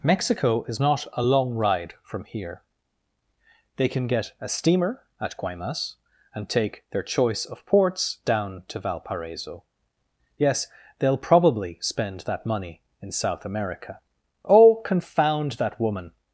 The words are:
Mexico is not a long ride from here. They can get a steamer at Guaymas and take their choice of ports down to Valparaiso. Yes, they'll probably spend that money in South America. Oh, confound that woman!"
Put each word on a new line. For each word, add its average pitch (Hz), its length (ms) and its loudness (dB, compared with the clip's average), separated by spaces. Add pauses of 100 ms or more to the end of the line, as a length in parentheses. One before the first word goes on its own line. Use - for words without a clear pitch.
Mexico 143 640 2
is 110 120 -6
not 143 340 0
a 123 80 -4
long 127 340 2
ride 98 480 -2
from 98 220 -10
here. 90 380 -10 (1120)
They 131 120 0
can 127 200 -2
get 117 320 -2
a 107 80 -10
steamer 180 540 0 (180)
at 110 160 -6
Guaymas 90 600 -8 (380)
and 107 140 -6
take 110 440 -2
their 101 100 -2
choice 117 420 0
of - 220 -14
ports 190 580 2
down 101 440 -2
to 104 120 -10
Valparaiso. 85 840 -8 (760)
Yes, 139 300 0 (320)
they'll 135 180 2
probably 131 640 4
spend 98 400 -6
that - 240 -4
money 104 360 -4 (200)
in 98 100 -12
South - 320 -4
America. 101 560 -6 (440)
Oh, 220 320 8
confound 151 760 0
that 113 260 -4
woman!" 98 320 -2 (220)